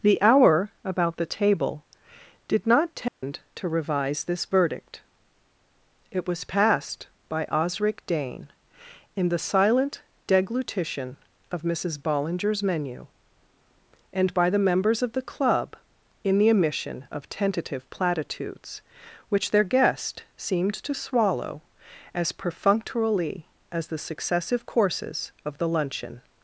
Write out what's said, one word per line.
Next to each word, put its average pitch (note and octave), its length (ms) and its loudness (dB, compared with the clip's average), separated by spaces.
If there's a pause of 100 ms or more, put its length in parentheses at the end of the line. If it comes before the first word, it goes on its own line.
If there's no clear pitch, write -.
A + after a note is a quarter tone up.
The G#3 200 4
hour G#3 520 6 (100)
about F3 340 -2
the E3 100 -2
table F3+ 580 0 (640)
did A3 180 0
not C#4 300 2
tend - 440 -8 (160)
to F#3 120 -6
revise D3 560 -2
this F3 220 -4
verdict. - 560 0 (1080)
It F#3 160 -4
was F3 200 -4
passed G3+ 640 -2 (200)
by D#3 220 -4
Osric F3 560 -2
Dane C#3+ 420 -4 (680)
in F3+ 140 0
the E3+ 100 0
silent A#3 600 2 (260)
deglutition F#3 920 0 (360)
of E3 140 -4
Missus E3 320 -2
Bollinger's F3 640 -2
menu, C#3+ 460 -2 (1040)
and F#3+ 180 2
by F3+ 160 4
the F#3+ 100 2
members G3 440 2
of A#3+ 100 -2
the C4 100 -2
club F3+ 540 0 (480)
in G3 140 2
the G#3+ 100 6
emission D3+ 640 0
of - 160 -8
tentative F3+ 600 -4
platitudes - 920 -4 (480)
which - 220 -2
their G#3 140 4
guest F3+ 600 0 (140)
seemed F#3 360 -2
to - 200 -8
swallow F#3 680 -2 (520)
as F3 180 -2
perfunctorily G3+ 1160 -2 (220)
as E3 180 -4
the D#3+ 100 -6
successive - 680 -4
courses - 680 -2 (120)
of D3 140 -6
the E3 100 -2
luncheon. C#3+ 540 -4 (220)